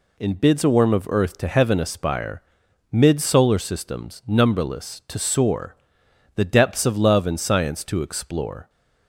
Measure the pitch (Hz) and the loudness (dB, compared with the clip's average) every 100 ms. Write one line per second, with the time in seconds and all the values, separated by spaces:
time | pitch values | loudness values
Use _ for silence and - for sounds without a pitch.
0 | _ _ 101 92 147 147 156 120 113 104 | _ _ -6 2 2 4 2 4 4 2
1 | - 104 92 - 90 135 120 95 78 - | 0 -2 -2 -4 -2 0 2 0 -2 -6
2 | 80 64 53 52 _ _ _ _ _ 110 | -6 -4 -8 -12 _ _ _ _ _ 4
3 | 147 147 - 139 127 98 - 90 - 64 | 4 4 2 2 4 0 -2 -8 -8 -12
4 | 58 - 117 110 120 92 71 64 - - | -12 -16 -2 2 2 2 -4 -8 -14 -18
5 | - - - - 120 69 50 _ _ _ | -14 -8 -4 0 0 -2 -8 _ _ _
6 | _ _ _ - 92 117 127 - 131 104 | _ _ _ -4 2 4 2 0 -4 2
7 | 107 104 87 82 - 98 78 73 - 92 | 4 4 0 -6 0 0 0 -6 -6 -6
8 | 73 - - 82 60 - - _ _ _ | -6 -10 -8 -8 -8 -10 -20 _ _ _